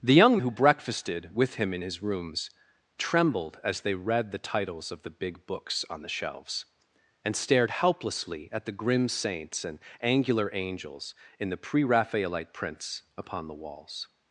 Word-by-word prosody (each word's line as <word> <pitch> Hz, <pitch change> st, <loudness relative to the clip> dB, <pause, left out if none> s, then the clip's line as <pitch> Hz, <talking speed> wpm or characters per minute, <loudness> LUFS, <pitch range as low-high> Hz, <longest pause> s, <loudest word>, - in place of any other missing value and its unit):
The 130 Hz, +3 st, +8 dB
young 225 Hz, +6 st, +11 dB
who 125 Hz, -, +1 dB
breakfasted 120 Hz, -, +3 dB
with 130 Hz, +3 st, +2 dB
him 100 Hz, -5 st, 0 dB
in 90 Hz, -, -4 dB
his 90 Hz, -2 st, -5 dB
rooms 95 Hz, -6 st, -3 dB, 0.4 s
trembled 165 Hz, -, +2 dB
as -, -, -1 dB
they 100 Hz, -2 st, 0 dB
read 115 Hz, +3 st, 0 dB
the 100 Hz, -, -5 dB
titles 85 Hz, -7 st, -3 dB
of -, -, -10 dB
the -, -, -9 dB
big 90 Hz, 0 st, -8 dB
books -, -, -2 dB
on -, -, -9 dB
the -, -, -12 dB
shelves, -, -, -4 dB, 0.6 s
and 110 Hz, +1 st, -1 dB
stared 125 Hz, -4 st, +4 dB
helplessly 180 Hz, -, 0 dB
at 110 Hz, 0 st, -5 dB
the 110 Hz, -, -4 dB
grim 125 Hz, +4 st, +2 dB
saints 90 Hz, -9 st, -2 dB
and -, -, -8 dB, 0.2 s
angular 120 Hz, -4 st, +3 dB
angels 95 Hz, -2 st, -6 dB, 0.3 s
in 100 Hz, -, -2 dB
the 90 Hz, -, -3 dB
pre 145 Hz, +9 st, +1 dB
Raphaelite 105 Hz, -, +2 dB
prints -, -, -6 dB
upon 80 Hz, -, -8 dB
the 75 Hz, -, -10 dB
walls. 75 Hz, 0 st, -10 dB
105 Hz, 170 wpm, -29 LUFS, 90-125 Hz, 0.6 s, young